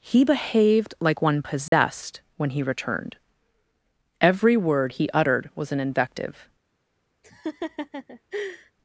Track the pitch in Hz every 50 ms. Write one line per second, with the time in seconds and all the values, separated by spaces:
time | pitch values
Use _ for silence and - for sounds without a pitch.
0 | _ - - 247 269 233 196 175 - - - 226 214 214 214 220 214 - - _
1 | 165 160 156 - 165 156 147 147 143 - 156 135 139 - 165 151 123 - - -
2 | - - - - _ _ _ - 151 139 127 147 135 135 131 - - 127 104 -
3 | - - - _ _ _ _ _ _ _ _ _ _ _ _ _ _ _ _ _
4 | _ _ _ _ - 175 185 196 220 233 240 226 180 160 147 139 131 127 - -
5 | 156 - - 151 160 143 127 120 - - _ - 151 - 147 139 135 135 131 139
6 | 127 - _ - - - - - - _ _ _ _ _ _ _ _ _ _ _
7 | _ _ _ _ _ - - _ _ 311 302 _ 349 302 _ - 302 _ - 277
8 | 277 - 247 233 _ _ 381 415 415 392 349 - _ _ _ _